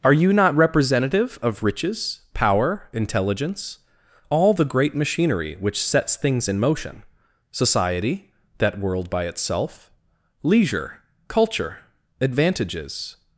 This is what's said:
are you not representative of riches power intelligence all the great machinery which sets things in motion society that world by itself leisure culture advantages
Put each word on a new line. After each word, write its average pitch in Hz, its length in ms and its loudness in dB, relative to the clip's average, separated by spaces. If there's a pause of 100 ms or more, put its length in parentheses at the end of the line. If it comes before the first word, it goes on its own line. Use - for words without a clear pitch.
are 135 100 6
you 175 200 4
not 190 220 4
representative 151 880 2
of 113 180 -2
riches 160 600 -4 (120)
power 117 600 0
intelligence 107 840 -4 (500)
all 180 240 4
the 165 120 2
great 139 300 0
machinery 120 640 -2
which 98 260 -4
sets - 320 0
things 131 320 -2
in 101 120 -2
motion 143 440 -2 (480)
society 98 800 -2 (280)
that 101 200 0
world 92 320 -4
by 90 140 -2
itself - 680 -4 (500)
leisure 131 600 0 (240)
culture 220 520 -2 (420)
advantages 123 960 -2 (220)